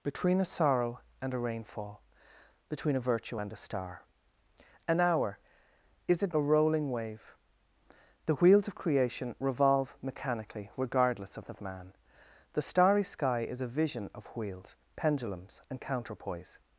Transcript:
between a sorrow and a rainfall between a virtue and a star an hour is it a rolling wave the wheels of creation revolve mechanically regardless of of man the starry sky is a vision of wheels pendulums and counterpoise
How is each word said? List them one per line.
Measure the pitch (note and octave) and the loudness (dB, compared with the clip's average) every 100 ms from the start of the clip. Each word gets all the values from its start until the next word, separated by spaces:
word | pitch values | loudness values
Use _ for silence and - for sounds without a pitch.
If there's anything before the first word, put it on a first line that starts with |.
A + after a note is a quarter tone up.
between | - - F3+ F#3 | -6 0 2 2
a | |
sorrow | F#3+ - D3+ B2+ A#2+ A#2+ _ _ | 2 2 2 4 2 -4 _ _
and | C3 | -4
a | B2+ | -2
rainfall | A#2+ A#2 A2 - G#2 G#2 _ _ - - - _ _ | -2 -4 -6 -8 -10 -12 _ _ -20 -20 -20 _ _
between | D3 D#3 | -2 0
a | C3+ | 2
virtue | B2 A2+ - A2+ | 2 0 0 -6
and | G#2 | -6
a | G2+ | -4
star | - G2+ F#2 F2+ _ _ _ _ _ - - - - | -4 -4 -6 -12 _ _ _ _ _ -20 -20 -10 -2
an | E3 | 2
hour | F3 E3 A2 G2 _ _ _ _ _ _ - | 2 2 0 -4 _ _ _ _ _ _ -2
is | F3 | 0
it | G3 | 2
a | D#3 | 2
rolling | C#3+ D3+ D#3 D#3 D3 | 4 4 4 2 0
wave | A#2+ A2+ G#2+ - - _ _ _ _ _ - _ _ - | -2 -4 -10 -16 -20 _ _ _ _ _ -20 _ _ -2
the | |
wheels | D3+ F3 G3+ G3+ | 4 8 6 4
of | |
creation | - F3 C#3 B2+ - B2 - | -4 0 2 2 0 -8 -2
revolve | C3+ B2+ C#3 C#3 C3 - | -4 4 4 4 0 -6
mechanically | C3+ - D3 A2+ G#2+ A2 G2+ - | -10 -6 -4 -4 -6 -10 -10 -6
regardless | C3 C3 B2+ A#2+ G2 - | -2 2 2 0 -6 -10
of | G2 | -10
of | G#2 | -10
man | G2 F#2 F2+ _ _ _ - - _ | -10 -10 -14 _ _ _ -20 -20 _
the | - | -2
starry | - - F#3 G#3 | 2 4 4 4
sky | G3 - C3+ A#2+ | 0 0 0 0
is | A#2 B2+ | -2 -4
a | B2 | -4
vision | B2+ D#3 A#2+ G2+ | 0 0 -2 -6
of | - - - | -8 -10 -6
wheels | G#2 F#2 - - _ | -6 -6 -12 -18 _
pendulums | - D#3+ C#3+ A#2 F2+ F#2 - _ | -2 0 0 -2 -8 -10 -12 _
and | E3+ | -12
counterpoise | - B2+ A2+ G#2 - F2 F2 - _ | -6 -6 -4 -8 -6 -8 -8 -16 _